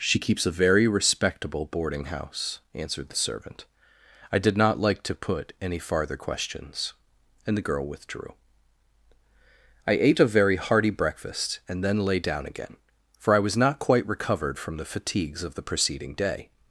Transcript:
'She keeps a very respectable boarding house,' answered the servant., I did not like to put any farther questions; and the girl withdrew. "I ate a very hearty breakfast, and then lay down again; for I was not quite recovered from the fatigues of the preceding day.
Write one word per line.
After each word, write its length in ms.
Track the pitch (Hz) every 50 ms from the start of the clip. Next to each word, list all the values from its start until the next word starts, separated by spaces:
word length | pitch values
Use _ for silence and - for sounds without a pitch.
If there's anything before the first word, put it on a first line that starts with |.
| -
'She 140 | - -
keeps 300 | - - - 107 - -
a 40 | 90
very 360 | 85 82 92 92 95 104 113
respectable 800 | 113 101 98 - - - - - 95 - - - 78 73 76 76
boarding 380 | - - 85 82 76 71 73 71
house,' 540 | 73 78 71 - 78 - - - - - - _ _ _
answered 360 | - 78 80 - 73 69 -
the 120 | - -
servant., 440 | - - 55 - - - - - - _ _ _ _ _ _ _ _ _ - - - -
I 80 | - 101
did 180 | 98 107 98
not 220 | 104 110 107 - -
like 240 | 101 107 98 - -
to 240 | - 98 _ -
put 260 | - 95 90 - - - _
any 160 | 98 90 87
farther 400 | 85 - - 87 80 76 73 73
questions; 800 | 73 - - 73 - - - - - - 73 - - - - - _ _ _ _ _ _ _ _ _ _
and 100 | - 104
the 120 | 101 -
girl 180 | - 73 71 69
withdrew. 480 | 71 73 - - - - - - - - _ _ _ _ _ _ _ _ _ _ _ _ _ _ _ _ _ _ _ _ _ _ _ _ _ _ _ _ _ _
"I 60 | -
ate 280 | 107 - - 139 165 -
a 60 | 156
very 300 | 117 104 107 101 98 95
hearty 340 | 90 - - 113 107 104 107
breakfast, 680 | 95 - 87 78 - - - - - - - - - - _
and 160 | - 92 90 95
then 160 | 98 101 107
lay 180 | 101 95 95
down 300 | 92 82 90 76 73 67
again; 300 | - - - - - - _ _ _ _ _ _ _ _ _
for 160 | - 113 107
I 40 | 104
was 160 | 101 104 98
not 220 | 113 127 139 156
quite 300 | - - - 127 120 -
recovered 500 | 104 107 - - - 107 85 78 71 67
from 200 | - - - 80
the 120 | 78 78 -
fatigues 540 | - 101 _ - - 107 82 76 76 80 87
of 100 | 85 -
the 80 | -
preceding 540 | 78 - 92 80 - - 76 69 73 69 71
day. 340 | - 98 98 - - - _ _ _ _ _